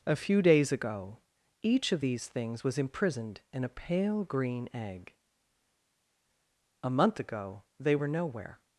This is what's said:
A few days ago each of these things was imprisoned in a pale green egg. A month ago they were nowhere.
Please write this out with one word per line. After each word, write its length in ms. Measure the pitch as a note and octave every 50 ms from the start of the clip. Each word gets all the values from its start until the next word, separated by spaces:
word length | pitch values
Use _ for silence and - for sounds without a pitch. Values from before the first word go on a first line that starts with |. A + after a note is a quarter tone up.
| _
A 80 | - D#3
few 260 | - - - G3+ G3+
days 300 | F#3 F3 D#3 D3+ C#3+ C3
ago 480 | C#3 A#2+ - A2+ G#2+ G2+ F#2 F#2+ A2 - _ _ _ _ _ _ _ _
each 300 | - A3 A#3+ C4 - -
of 100 | G3 D#3
these 300 | C#3 C3 B2 A#2 - -
things 360 | - B2+ A#2 A2+ A#2 A#2
was 160 | - C3+ A#2+ C#3+
imprisoned 600 | C3+ C3 - - G#3 F#3 C3+ B2 A2+ A2 G2 - _ _ -
in 100 | C3 B2+
a 140 | B2 _ -
pale 460 | - - F3 F#3 G3 G#3 G#3+ G#3+ G3
green 440 | - - C3+ C3 B2 B2 B2 A#2+ - -
egg. 400 | A#2+ A2 G2+ F#2 F2+ F#2 - _ _ _ _ _ _ _ _ _ _ _ _ _ _ _ _ _ _ _ _ _ _ _ _ _ _ _ _ _ _ _ _ _ _ -
A 60 | B2+
month 280 | B2+ C3 E3+ A3 G#3+ -
ago 460 | - - A#2 G#2+ G2 G2 F#2+ G#2 - _ _ _
they 160 | C3+ D3 D3
were 120 | C#3+ D3
nowhere. 520 | C#3+ D3+ E3 F3 D#3 B2 A2 G#2 - - _ _ _ _